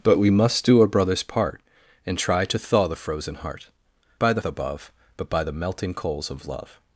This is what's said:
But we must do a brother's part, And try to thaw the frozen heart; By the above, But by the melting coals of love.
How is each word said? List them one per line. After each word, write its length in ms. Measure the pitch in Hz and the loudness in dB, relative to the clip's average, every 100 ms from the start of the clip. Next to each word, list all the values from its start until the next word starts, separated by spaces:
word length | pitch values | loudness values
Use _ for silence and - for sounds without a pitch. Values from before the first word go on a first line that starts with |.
But 140 | 113 87 | 4 4
we 120 | 104 | 4
must 360 | 101 117 - | 4 4 2
do 160 | - 120 | 4 6
a 60 | 107 | 6
brother's 360 | 104 92 92 | 4 0 -2
part, 380 | - - 92 - _ _ _ _ | -4 -4 -4 -6 _ _ _ _
And 120 | - 90 | -8 -4
try 280 | - 90 | 0 0
to 120 | 95 - | 0 -4
thaw 300 | - 113 87 | 0 2 2
the 80 | |
frozen 400 | 80 - 78 80 | -4 -6 -6 -8
heart; 340 | 78 78 69 - _ _ _ _ _ | -10 -10 -12 -18 _ _ _ _ _
By 140 | 117 | 0
the 100 | 113 | 0
above, 480 | 82 71 67 73 - _ _ - | -4 -4 -6 -6 -12 _ _ -12
But 140 | 76 | -4
by 140 | 82 | -2
the 80 | 80 | -2
melting 420 | 76 87 92 95 | -4 -6 -6 -8
coals 360 | 87 87 73 - | -6 -6 -6 -8
of 160 | 69 - | -10 -10
love. 360 | 65 - _ _ | -12 -12 _ _